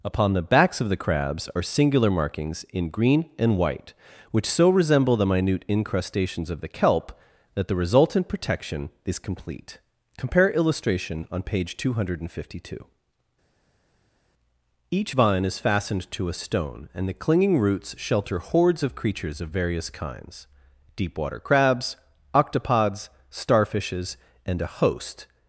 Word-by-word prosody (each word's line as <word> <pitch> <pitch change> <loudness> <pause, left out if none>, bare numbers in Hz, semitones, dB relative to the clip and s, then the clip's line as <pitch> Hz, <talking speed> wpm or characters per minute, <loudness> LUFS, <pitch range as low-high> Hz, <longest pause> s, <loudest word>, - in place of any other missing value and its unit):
Upon 105 -3 +1
the 90 - +1
backs 165 - +5
of 115 - -1
the 95 - 0
crabs 70 +1 -2
are 90 - -1
singular 140 0 +3
markings 80 -2 -3
in 90 -3 -3
green 135 - +2
and 115 -3 +2
white, 90 - -2 0.4
which 110 -2 0
so 170 +1 +6
resemble 150 -9 +5
the 100 -3 +2
minute 95 -1 +1
incrustations 95 -4 -2
of - - -7
the - - -8
kelp - - +1 0.4
that 100 - -3
the 100 - -1
resultant 135 - +4
protection 75 - -5 0.2
is - - -4
complete. - - -10 0.4
Compare 180 +9 +4
illustration 95 - -1
on 90 0 -5
page 90 -5 -4
two 130 - -1
hundred 90 -7 -4
fifty - - -11
two. - - -13 2.0
Each 190 -1 -2
vine 105 -8 +3
is 95 - -3
fastened 100 -2 -1
to 90 -3 -4
a - - -3
stone, - - -5
and 95 +1 -4
the 95 - -5
clinging 175 +1 +3
roots 100 -4 -1
shelter 100 -3 -1
hordes 170 - +2
of 135 - -1
creatures 90 -8 -5
of 85 - -7
various 85 -1 -3
kinds, - - -12 0.5
deep - - -6
water - - -5
crabs, 135 -1 +3 0.4
octopods, 105 -2 +2 0.7
starfishes, 90 -8 -4 0.3
and 90 -2 -3
a 85 - -2
host - - -2
100 Hz, 145 wpm, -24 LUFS, 90-135 Hz, 2.0 s, so